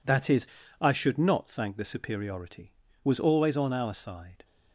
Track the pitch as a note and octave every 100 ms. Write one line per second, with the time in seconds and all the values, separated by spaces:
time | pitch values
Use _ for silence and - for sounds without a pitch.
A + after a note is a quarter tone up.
0 | - C3+ - C3+ - - - _ D3+ C3+
1 | C#3+ C3 F3 E3 - - G#2+ G2+ G2+ -
2 | - G#2 G2+ F#2 F2 - - _ _ _
3 | C#3 B2 D#3+ D#3 D#3 C#3+ C#3 B2+ A#2 G2
4 | - F2 F2 F#2 - _ _